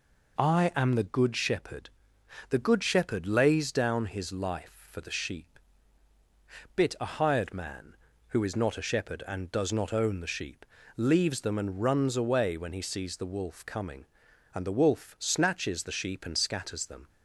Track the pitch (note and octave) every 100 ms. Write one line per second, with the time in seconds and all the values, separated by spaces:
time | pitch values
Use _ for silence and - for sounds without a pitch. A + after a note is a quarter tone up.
0 | _ _ _ - C#3+ E3+ F3 - B2+ A#2+
1 | G2+ C3 B2+ A#2 - G#2+ - - - _
2 | _ _ _ - - C3 B2 A#2 - F#3
3 | - G2+ F2+ A2 C#3 D#3 C#3 C3+ A#2+ A#2
4 | G#2+ G#2 F2 F#2 F#2+ F2 - - - -
5 | - - - F2+ - - _ _ _ _
6 | _ _ _ _ _ - - - E3+ -
7 | A2+ - D#3 C3+ G2 F#2 D#2+ C2+ - -
8 | - _ _ A#2+ G2+ A2 A2+ F#2+ - A2+
9 | - E2 - F#2+ F2+ A2 F#2+ G#2+ G2 A2
10 | A2 F#2+ E2+ - C#2+ - - - - -
11 | A#2+ E3+ F3 C3+ G#2+ G#2 G2+ F#2+ A#2+ C#3
12 | C3+ B2 A#2 B2+ G#2 E2 E2+ F#2 - G2+
13 | F#2 - F#2 G2 F2+ - - A2+ F#2+ C2+
14 | C2+ _ _ _ _ F#2+ F#2+ G#2 D#3 A#2+
15 | - - - - F3 F3+ - F2 - -
16 | G2 F#2+ - D#2 - G2+ - - - C2
17 | C#2+ _